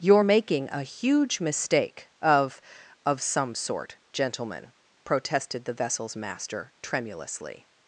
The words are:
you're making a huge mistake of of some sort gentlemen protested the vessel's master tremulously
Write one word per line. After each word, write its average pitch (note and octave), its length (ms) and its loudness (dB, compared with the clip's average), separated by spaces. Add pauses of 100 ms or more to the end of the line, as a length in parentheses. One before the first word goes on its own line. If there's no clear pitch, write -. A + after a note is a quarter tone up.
you're G3+ 200 8
making G3+ 480 4
a C#3 140 -6
huge C4+ 580 0
mistake - 640 0 (140)
of C#3 400 4 (440)
of C#3+ 160 0
some C3 320 -2
sort - 440 -6 (160)
gentlemen A#2 580 -6 (320)
protested C3+ 600 -2
the B2+ 80 -6
vessel's A#2 420 -6
master G2+ 560 -8 (100)
tremulously E2+ 880 -10 (200)